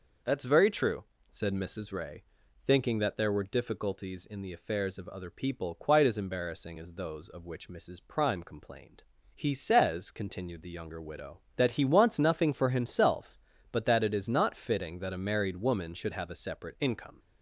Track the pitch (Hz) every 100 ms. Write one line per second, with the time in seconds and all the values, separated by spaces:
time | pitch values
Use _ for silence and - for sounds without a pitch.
0 | _ _ - 135 123 151 208 - 117 76
1 | - _ _ - 104 98 92 - 104 95
2 | 76 73 _ _ _ _ - 139 123 110
3 | 104 - 107 101 98 123 - 107 104 92
4 | 95 92 - 104 95 85 - 104 98 95
5 | 90 98 90 - 135 131 90 82 - 151
6 | 139 104 98 92 87 82 85 80 85 85
7 | 87 78 78 87 85 80 - 87 - 90
8 | - - 143 95 80 76 - 69 65 82
9 | _ _ _ - 147 135 - 233 107 85
10 | - - 101 - 90 85 87 85 82 82
11 | 78 73 71 82 _ - 123 - 135 175
12 | 226 - 151 165 156 139 131 127 120 -
13 | 180 85 - - _ _ _ 120 110 113
14 | 107 104 98 131 208 - - 101 85 90
15 | 92 92 98 107 98 90 120 110 82 85
16 | 107 90 87 87 95 80 82 - 139 113
17 | - - _ _